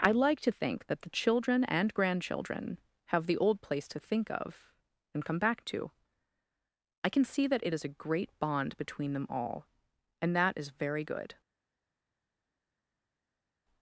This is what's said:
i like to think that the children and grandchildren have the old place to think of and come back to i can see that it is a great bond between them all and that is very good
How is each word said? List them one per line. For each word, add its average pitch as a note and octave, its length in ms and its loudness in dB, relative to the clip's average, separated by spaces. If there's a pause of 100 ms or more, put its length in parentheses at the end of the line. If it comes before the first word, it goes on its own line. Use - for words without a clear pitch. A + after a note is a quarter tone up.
i F#3+ 60 6
like C4 300 4
to - 120 2
think - 360 -6
that - 140 -2
the - 100 -12
children B3 540 2
and F#3+ 280 0
grandchildren - 840 -2 (280)
have E3 200 2
the E3+ 100 2
old G3+ 240 2
place C#3+ 280 -4
to - 100 -8
think A3 320 -2
of - 420 -8 (400)
and D3+ 100 -4
come E3 140 -2
back G#3+ 280 0
to - 260 -4 (1120)
i F#3+ 60 2
can C#4 140 6
see C#4 220 0
that C4+ 180 2
it E3 120 0
is D#3 100 -2
a C#3+ 120 -6
great D#3+ 440 -2
bond C#3+ 380 0
between C#3+ 360 -4
them C#3 160 -2
all C3 380 -6 (540)
and F3 160 0
that F3+ 200 2
is C#3+ 120 -8
very D3 340 -4
good - 320 -6 (2500)